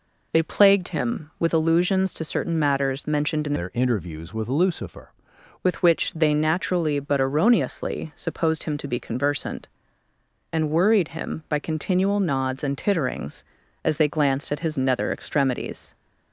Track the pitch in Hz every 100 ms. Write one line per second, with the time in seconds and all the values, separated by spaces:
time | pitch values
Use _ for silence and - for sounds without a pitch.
0 | _ _ _ 165 160 - 202 196 175 156
1 | 120 160 151 _ 165 160 160 165 175 190
2 | 190 - - 156 165 165 147 139 139 131
3 | - 147 151 151 147 143 90 117 127 110
4 | 82 78 82 110 110 143 185 - 87 69
5 | - _ _ _ - - 185 - 175 165
6 | - 160 151 151 156 175 - 180 160 143
7 | 143 139 135 143 208 220 127 - - -
8 | 160 - - - 160 160 - 147 147 123
9 | - 120 143 143 - 71 - _ _ _
10 | _ _ _ _ _ 165 156 160 202 220
11 | 151 - 139 160 _ 151 - 160 - 180
12 | 196 208 180 135 131 131 139 139 - 185
13 | 131 62 147 - _ _ _ _ 151 151
14 | 151 160 143 135 - 151 165 143 131 127
15 | 107 - - 151 135 123 - - - _
16 | _ _ _